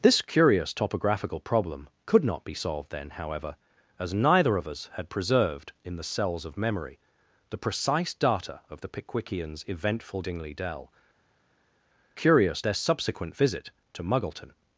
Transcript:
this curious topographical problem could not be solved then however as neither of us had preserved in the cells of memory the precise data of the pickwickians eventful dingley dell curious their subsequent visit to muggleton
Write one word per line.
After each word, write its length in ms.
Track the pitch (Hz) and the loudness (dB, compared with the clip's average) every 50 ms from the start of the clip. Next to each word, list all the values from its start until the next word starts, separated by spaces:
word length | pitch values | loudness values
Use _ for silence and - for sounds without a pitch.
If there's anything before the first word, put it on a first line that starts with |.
| - | 8
this 200 | 240 262 - - | 6 6 6 -2
curious 500 | - - 156 165 147 104 90 78 - - | 2 4 6 8 8 6 4 2 -2 -2
topographical 640 | - 113 - - 95 - 104 104 101 - - 87 78 | -2 -2 -2 -2 0 0 0 0 0 -2 -6 -6 -8
problem 480 | _ - 117 113 95 85 76 69 71 - _ _ _ | _ 0 0 0 0 0 -8 -10 -12 -18 _ _ _
could 160 | - - 220 156 | 4 4 6 6
not 200 | 117 85 71 _ | 4 -2 -4 _
be 120 | - 80 | -10 -10
solved 340 | - - 87 76 73 71 _ | -6 -4 -4 -4 -4 -8 _
then 220 | - 73 71 73 | -10 -10 -10 -10
however 440 | - - 82 78 78 76 78 76 76 _ _ _ _ _ _ _ _ _ | -10 -8 -6 -6 -6 -6 -6 -8 -10 _ _ _ _ _ _ _ _ _
as 160 | 92 85 92 | -6 -2 0
neither 420 | 104 117 147 175 185 165 127 104 | 2 4 6 6 6 4 4 2
of 100 | 90 78 | 0 -2
us 220 | 80 73 - - - - | -4 -10 -10 -12 -12 -10
had 180 | - 87 _ | -10 -10 _
preserved 640 | - 104 90 95 127 127 107 85 73 71 - - _ _ _ | -4 -4 0 4 4 4 4 4 0 -6 -12 -18 _ _ _
in 120 | 90 87 | -10 -8
the 80 | 82 80 | -8 -8
cells 420 | - - - 104 92 87 82 78 | -6 -4 -2 -2 -2 -2 -4 -8
of 120 | 80 71 | -8 -6
memory 400 | - 107 117 107 90 76 65 69 _ _ _ _ _ _ _ _ _ _ _ | -2 -2 -2 -2 -4 -6 -10 -14 _ _ _ _ _ _ _ _ _ _ _
the 60 | - | -12
precise 580 | 101 - 117 - - - 139 143 165 175 - - | -4 -4 -4 -2 0 0 0 0 0 0 -4 -2
data 460 | _ 151 131 110 92 - - 69 - _ _ | _ 2 2 2 0 -4 -10 -14 -14 _ _
of 120 | 80 - | -14 -12
the 80 | - | -12
pickwickians 800 | - - - - - - 120 - - 101 90 82 78 78 78 - | -10 -10 -12 -10 -6 -6 -6 -4 -4 -6 -6 -6 -6 -8 -10 -8
eventful 540 | - 95 82 98 104 110 113 - - - 95 | -8 -8 -2 0 0 0 -2 -6 -8 -8 -6
dingley 340 | 85 92 87 85 80 76 73 | -6 -4 -6 -6 -8 -8 -8
dell 360 | - 92 90 80 69 65 - _ _ _ _ _ _ _ _ _ _ _ _ _ _ _ _ _ _ _ _ _ _ _ _ | -6 -6 -6 -6 -8 -12 -16 _ _ _ _ _ _ _ _ _ _ _ _ _ _ _ _ _ _ _ _ _ _ _ _
curious 500 | _ - - 160 165 135 101 85 76 - - | _ 2 4 6 6 8 6 4 0 -2 -2
their 100 | 107 98 | -2 -2
subsequent 640 | - - - 165 - - - - - 90 82 - | 0 0 0 0 0 -2 -4 -4 -4 -8 -10 0
visit 340 | - 139 131 92 78 - - _ _ _ _ _ | 2 2 2 2 -4 -10 -14 _ _ _ _ _
to 100 | - 85 | -8 -2
muggleton 500 | 90 120 131 110 80 - - - 65 _ _ _ _ _ | 0 0 0 0 -4 -8 -10 -18 -18 _ _ _ _ _